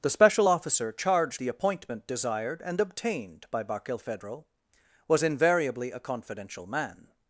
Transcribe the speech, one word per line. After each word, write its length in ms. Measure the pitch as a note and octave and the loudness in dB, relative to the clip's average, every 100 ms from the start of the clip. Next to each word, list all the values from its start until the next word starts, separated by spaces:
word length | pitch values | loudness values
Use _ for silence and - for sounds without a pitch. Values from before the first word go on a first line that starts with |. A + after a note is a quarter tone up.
The 80 | C#3+ | -2
special 400 | - G#3+ - G3+ | 6 6 8 4
officer 460 | E3+ D3+ - A2+ | 4 0 -2 -2
charged 480 | G#2+ F#3 F#3 D#3 - | -2 2 2 0 -4
the 100 | B2+ | -6
appointment 600 | A#2 G3 F#3 - A2+ - | 0 -2 -2 -8 -10 -6
desired 520 | B2 B2 A2 A2+ E3 | -4 -2 -2 -4 -6
and 200 | F3+ F3+ | -4 -2
obtained 680 | G3+ - A3+ F3+ F#2+ D#2+ - | -2 -2 -4 -4 -8 -18 -6
by 100 | A#2 | -6
Barkilphedro 800 | G#2 G#2 - A#2+ - G#2 G2+ C3+ _ _ _ _ _ _ - | -4 -6 -4 -6 -6 -8 -10 -14 _ _ _ _ _ _ 0
was 160 | D#3 | 2
invariably 720 | D#3+ C#3+ E3 F3 C#3 A#2+ B2 | 2 4 4 4 2 -2 -6
a 80 | B2 | -6
confidential 680 | - B2 - G#2 G2 - F2+ | -6 -6 -6 -12 -10 -12 -6
man. 420 | C#3 D3+ - - _ | -6 -6 -10 -20 _